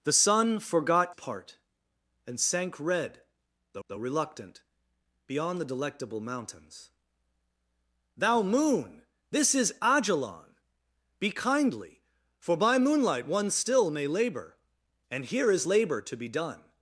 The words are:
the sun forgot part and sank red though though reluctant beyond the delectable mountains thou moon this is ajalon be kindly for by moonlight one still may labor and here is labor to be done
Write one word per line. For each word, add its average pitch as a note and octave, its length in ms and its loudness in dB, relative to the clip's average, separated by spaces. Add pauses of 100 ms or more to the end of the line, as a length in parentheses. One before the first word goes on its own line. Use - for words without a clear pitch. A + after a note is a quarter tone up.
the D3 100 0
sun A3 460 4
forgot E3+ 560 2
part - 460 -12 (720)
and B2 100 -10
sank F3+ 400 -2
red D#3+ 440 -4 (500)
though G2 140 -14
though G2 120 -10
reluctant B2 640 -6 (640)
beyond E3 320 -4
the C3+ 120 -6
delectable B2+ 480 -6
mountains G#2+ 720 -12 (1300)
thou A3+ 240 2
moon G#3+ 600 2 (280)
this C#4+ 240 2
is B3 260 2
ajalon F#3 760 0 (640)
be G3+ 100 -2
kindly G#3+ 720 -2 (380)
for E3+ 160 0
by A#3 240 4
moonlight A#3+ 480 2
one G3 240 0
still A3 400 2
may D3 160 -2
labor D#3 500 -4 (540)
and C3 140 -6
here A#3 260 2
is D#3+ 160 0
labor F3+ 340 2
to - 160 -12
be A#2+ 120 -10
done C3+ 340 -6 (200)